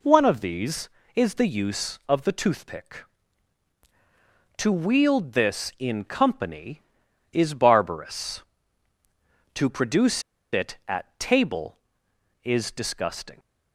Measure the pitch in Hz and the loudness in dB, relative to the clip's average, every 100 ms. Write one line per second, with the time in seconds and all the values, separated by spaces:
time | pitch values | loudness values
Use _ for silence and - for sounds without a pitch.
0 | 285 311 269 123 98 85 117 - - _ | 6 6 6 0 -4 -4 -6 -6 -12 _
1 | _ - 233 - 233 104 101 101 - - | _ 0 0 0 -2 0 -4 -4 -8 -10
2 | - 139 196 190 202 - - 82 _ - | -2 0 0 -2 -2 -2 -8 -16 _ -20
3 | - _ _ _ _ _ _ _ _ _ | -20 _ _ _ _ _ _ _ _ _
4 | _ _ _ _ _ - 214 180 170 262 | _ _ _ _ _ -4 -2 0 0 2
5 | 294 269 151 123 107 - - _ 127 107 | 4 2 0 0 0 0 -12 _ -4 -4
6 | 98 - 262 - 87 78 90 151 _ _ | -6 0 0 2 -8 -10 -14 -16 _ _
7 | _ _ _ - 160 143 120 113 90 80 | _ _ _ -2 -2 4 8 8 4 -6
8 | - - - - _ _ _ _ _ _ | -10 -12 -10 -12 _ _ _ _ _ _
9 | _ _ _ _ _ - 139 - 120 156 | _ _ _ _ _ -2 -2 0 0 2
10 | 247 - - _ _ 101 - - - 92 | 2 0 -10 _ _ -4 -4 -10 -8 -8
11 | - _ - 262 190 90 - _ _ _ | -8 _ 0 0 0 -4 -8 _ _ _
12 | _ _ _ _ 120 120 107 - 113 - | _ _ _ _ -2 -2 -2 -8 -8 -4
13 | 87 - - - _ _ _ | -6 -6 -16 -20 _ _ _